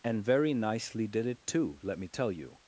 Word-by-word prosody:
And 115 -3 0
very 140 +6 +5
nicely 110 -1 -1
did 110 +2 -1
it 125 -1 -4
too, 115 - +1
let 100 0 -4
me 95 - -7
tell - - -1
you. - - -10
115 Hz, 225 wpm, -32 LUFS, 105-125 Hz, -, very